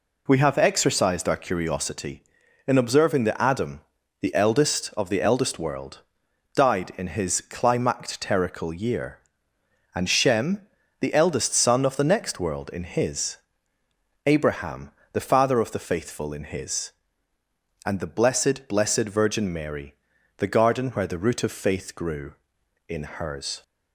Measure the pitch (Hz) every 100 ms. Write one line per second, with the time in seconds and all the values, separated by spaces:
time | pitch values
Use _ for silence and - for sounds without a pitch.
0 | _ _ - 135 147 143 175 - 143 -
1 | 101 90 - 82 - 87 80 76 - -
2 | 76 69 _ _ _ _ - 131 117 135
3 | 156 151 107 - 123 135 78 69 _ _
4 | _ _ 101 87 107 113 147 - - -
5 | 95 101 87 127 131 - 80 67 67 -
6 | _ _ _ _ _ - 135 104 87 -
7 | 92 107 92 - - - 120 123 123 -
8 | - - - 98 90 - 82 85 113 101
9 | 64 - _ _ _ _ _ _ _ -
10 | 92 - 139 110 135 202 _ _ _ _
11 | 135 147 175 135 - - - 123 135 -
12 | 147 220 - - 85 71 71 87 87 -
13 | 95 71 - - _ _ _ _ _ _
14 | _ _ 147 151 135 - 85 65 73 _
15 | _ 101 - 135 135 123 107 - - 87
16 | - - 76 73 76 71 65 - - _
17 | _ _ _ _ _ _ _ _ 107 98
18 | 87 101 120 127 143 135 - 101 104 -
19 | 107 104 107 110 101 82 76 73 69 _
20 | _ _ _ _ 98 113 113 117 127 113
21 | 90 87 107 120 110 - 104 95 - -
22 | 85 76 71 - _ _ _ _ _ 82
23 | 73 - 80 69 - - _ _ _